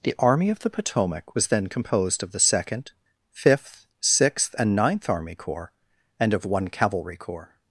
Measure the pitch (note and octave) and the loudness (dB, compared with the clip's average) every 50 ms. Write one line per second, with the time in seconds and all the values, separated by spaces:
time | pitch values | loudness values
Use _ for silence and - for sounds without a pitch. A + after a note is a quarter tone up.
0 | - C3+ - - C3 B2 C3 D#3 F#3 G#3 G#3+ - - A3+ - - G#3 - - B2 | -2 -4 0 2 4 4 4 4 2 0 -2 -2 -4 -4 -4 -2 -6 -2 0 0
1 | G2 F2+ D#2+ E2 - - _ A2+ A2 - A#2 G#2+ G2 F#2 - B2 A#2 - - G#2 | 0 0 -2 -6 -10 -4 _ -2 0 2 0 0 0 -2 -4 -6 -2 0 0 0
2 | F#2 F#2 - - G2+ F#2 - G2 - - - F#2 - - - A#2+ C#3 - _ _ | 2 0 -2 -4 -6 -8 0 2 2 2 2 0 -2 -4 -8 -8 -8 -14 _ _
3 | _ _ _ _ _ _ _ - - C#3 C3+ C#3 - - - - _ _ _ _ | _ _ _ _ _ _ _ 4 6 6 6 6 2 -16 -20 -20 _ _ _ _
4 | - - - - C#3+ D3 - - - - - C3 A#2 G#2+ G2+ G#2 G#2+ C#3 G3 G#3 | -2 0 2 2 2 2 2 -2 -4 -4 -2 0 0 2 2 2 2 0 0 -2
5 | - - G2+ E2 D#2+ E2 E2+ - - - D2+ E2 E2+ - _ _ _ _ _ _ | -2 -2 -2 -2 -4 -10 -12 -10 -8 -8 -8 -8 -10 -14 _ _ _ _ _ _
6 | _ _ _ _ - A2 G#2+ F#2 - F#2+ G2 F#2+ F#2+ F2+ - - A#2 G2+ G2+ F2+ | _ _ _ _ 2 2 2 0 0 0 -2 0 -2 -4 0 0 2 2 2 -2
7 | D#2+ F2 E2+ - - - F2 E2 E2 - _ _ _ _ | -6 -8 -12 -12 -10 -10 -10 -10 -12 -18 _ _ _ _